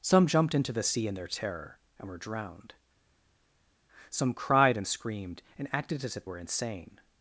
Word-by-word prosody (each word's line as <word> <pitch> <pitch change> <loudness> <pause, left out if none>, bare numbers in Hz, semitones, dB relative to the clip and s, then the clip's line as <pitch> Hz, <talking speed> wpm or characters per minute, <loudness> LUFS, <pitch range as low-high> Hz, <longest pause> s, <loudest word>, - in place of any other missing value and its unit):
Some 185 -1 +8
jumped 160 -1 +3
into 135 -3 +1
the 115 - -1
sea 110 +1 +1
in 100 - -4
their 90 -2 -8
terror, - - -6 0.2
and 100 - -12
were 90 - -11
drowned. 105 -1 -9 1.4
Some 125 -2 0
cried 135 -2 +6
and 100 -2 -5
screamed, 100 -6 -5
and 140 0 -8
acted 145 -1 -3
as 125 - -5
if - - -13
were 90 -2 -10
insane. 90 +1 -5
115 Hz, 175 wpm, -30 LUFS, 95-135 Hz, 1.4 s, Some